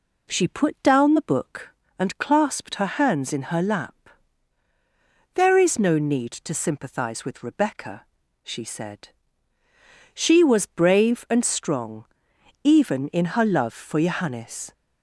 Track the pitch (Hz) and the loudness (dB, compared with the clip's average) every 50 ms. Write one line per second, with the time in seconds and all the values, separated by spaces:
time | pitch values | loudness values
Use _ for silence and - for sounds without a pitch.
0 | _ _ _ _ _ _ - - 190 165 _ - - - - _ - 285 262 269 | _ _ _ _ _ _ -4 -2 -2 -4 _ -2 -2 -2 -2 _ 2 4 4 6
1 | 285 294 311 311 - - 143 123 - _ _ - - - _ _ _ _ _ - | 6 4 4 2 2 0 -2 -2 -2 _ _ -20 -20 -20 _ _ _ _ _ -4
2 | 185 202 - _ - - 294 302 311 269 - - _ - - - 196 185 - - | -4 -4 -4 _ -2 2 2 2 2 0 -4 -10 _ -12 -6 -4 -4 -4 0 0
3 | 294 262 185 143 131 127 156 135 131 - 170 165 180 202 214 180 123 - _ _ | 0 0 0 -2 -2 -4 -6 -6 -6 -4 -4 -2 -2 -2 -4 -4 -6 -10 _ _
4 | _ - _ _ _ _ _ _ _ _ _ _ _ _ _ _ _ _ _ _ | _ -20 _ _ _ _ _ _ _ _ _ _ _ _ _ _ _ _ _ _
5 | _ _ _ _ _ _ _ - 370 370 381 381 370 339 - - 208 180 160 151 | _ _ _ _ _ _ _ 2 2 4 6 4 4 2 2 0 2 2 2 2
6 | 151 147 143 131 117 117 - - _ - 160 - - 180 151 - - 127 _ - | 2 0 -2 -2 -4 -6 -10 -14 _ -8 -8 -4 -4 -4 -4 -6 -10 -10 _ -6
7 | 127 113 113 - - 131 120 - - 120 - - 202 214 - - - 113 98 104 | -6 -6 -6 -8 -10 -10 -12 -10 -12 -12 -4 -4 -4 -4 -4 -12 -14 -14 -14 -14
8 | _ _ _ _ _ _ _ _ _ - - - 113 - - - 113 104 104 _ | _ _ _ _ _ _ _ _ _ -14 -12 -12 -12 -12 -12 -12 -12 -14 -14 _
9 | - _ _ _ _ _ _ _ _ _ _ _ _ _ _ _ _ _ - _ | -20 _ _ _ _ _ _ _ _ _ _ _ _ _ _ _ _ _ -20 _
10 | _ _ _ - - - 320 339 349 285 233 208 - _ _ - 170 180 190 202 | _ _ _ -6 2 4 6 6 6 6 4 2 0 _ _ 2 4 4 4 4
11 | 220 233 240 - - _ 233 240 233 - - - - - 156 127 117 110 110 107 | 4 2 0 -4 -4 _ 0 0 0 -2 -4 -4 -4 -4 -4 -4 -6 -10 -14 -16
12 | 113 _ _ _ _ _ _ _ _ _ _ _ _ 285 311 311 262 - 151 131 | -18 _ _ _ _ _ _ _ _ _ _ _ _ 4 4 4 4 2 -2 -4
13 | 139 147 - 170 175 165 - 240 226 220 180 151 120 117 - - - - - 151 | -4 -2 -2 -2 -2 0 0 0 0 2 2 0 0 -2 -6 -12 -14 -4 -2 0
14 | 160 180 160 - 180 151 123 117 113 - - - - - _ _ _ _ _ _ | 0 0 -2 -4 -6 -6 -6 -8 -12 -14 -14 -14 -14 -16 _ _ _ _ _ _